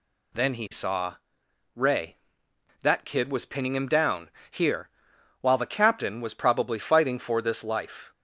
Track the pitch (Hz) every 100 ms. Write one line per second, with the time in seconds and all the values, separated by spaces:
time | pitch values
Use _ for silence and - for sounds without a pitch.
0 | _ _ _ 110 135 120 110 - 98 95
1 | 90 - _ _ _ _ _ 120 135 120
2 | 82 _ _ _ _ _ _ _ 143 -
3 | - 123 127 131 - 143 131 135 135 151
4 | 151 87 85 - - - 165 85 87 _
5 | _ _ _ _ 127 127 120 - 214 226
6 | 107 110 117 - 131 120 113 113 - 160
7 | 143 123 - 113 113 110 110 113 85 -
8 | - _